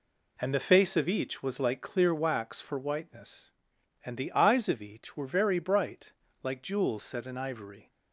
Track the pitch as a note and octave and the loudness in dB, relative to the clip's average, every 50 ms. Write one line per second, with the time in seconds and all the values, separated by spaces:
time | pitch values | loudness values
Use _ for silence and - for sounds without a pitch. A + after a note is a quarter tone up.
0 | _ _ _ _ _ _ _ - - C3+ C3+ C3+ - - F#3 F#3+ G3+ F3+ - E3+ | _ _ _ _ _ _ _ -6 -4 -2 -2 -2 4 6 8 8 8 6 4 2
1 | C3+ D#3 G#3 G#3 C3 - - - - C3 B2+ - C#3 B2 C3+ - - - - F#3+ | 2 2 0 -2 -2 -4 -6 -4 -4 -4 -2 0 0 0 0 -2 -8 -4 2 2
2 | F3+ F3 E3 D3+ D#3 D#3+ D3 A#2+ A2+ _ - - - - D3 C3+ C3 C#3+ D3 D#3 | 2 2 2 0 0 0 0 -2 -2 _ -6 -6 -4 -4 -6 -4 -2 -4 -4 -4
3 | E3+ _ - A2+ G#2+ - - - - - _ _ _ _ _ _ _ _ _ _ | -6 _ -18 -14 -12 -10 -10 -10 -12 -18 _ _ _ _ _ _ _ _ _ _
4 | - B2+ B2 A#2 C3 E3 - C3+ D#3+ G3 B3 C4 - - D3 G#2+ G#2 G2+ G#2+ A2+ | -10 -8 -4 -4 -6 -2 2 4 6 6 6 4 2 0 -2 -2 -4 -14 -14 -16
5 | - - - D3+ C#3 C3 D#3+ F#3 G#3+ G#3 F#3 F3 - - G3 G3+ D#3+ G#2+ G#2+ _ | -16 -12 -8 -8 -8 -2 0 0 2 2 0 -2 0 2 2 2 2 0 -6 _
6 | - - _ _ _ _ _ _ - C3 C3+ C3 - - G3 G#3 F#3+ C#3 A2 G#2+ | -18 -20 _ _ _ _ _ _ -6 -6 -6 -6 -6 -4 0 2 2 2 0 -2
7 | - - - B2 A2+ B2+ B2+ B2+ C3 C3+ B2+ A2 G#2 G2 G2+ G#2+ G2 _ _ _ | -6 -6 -6 -6 -6 -6 -6 -6 -6 -6 -6 -8 -10 -14 -14 -18 -20 _ _ _
8 | _ _ | _ _